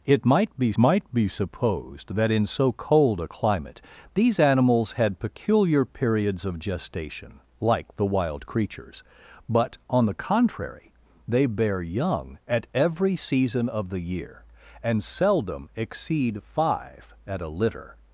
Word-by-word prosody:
It 140 -2 +4
might 185 - +4
be 125 -5 +1
might 180 - +4
be 115 -5 +2
supposed 70 - -4
that 110 +1 +2
in 110 -1 +2
so 130 +2 +1
cold 130 - +3
a 80 - -5
climate - - -2 0.3
these 215 0 +3
animals 125 -7 +5
had 105 -6 0
peculiar 165 - +2
periods 105 -8 -1
of 90 -4 -5
gestation, 85 -3 -7 0.2
like - - +1
the 100 - +1
wild 85 -8 -2
creatures, 110 -4 -5 0.5
but, 115 +2 +1
on 125 -2 +4
the 100 - -1
contrary, 220 +3 -1 0.3
they 125 +5 +3
bear 105 -5 0
young 70 -4 -3
at 120 -1 -1
every 170 +7 +2
season 130 -4 0
of 110 -6 -5
the 95 -1 -5
year, 85 0 -8 0.4
and 115 -2 0
seldom 170 - 0
exceed 115 0 -3
five 65 -8 -3
at 95 -2 -6
a 80 - -6
litter. 105 - -4
115 Hz, 140 wpm, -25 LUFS, 95-135 Hz, 0.5 s, animals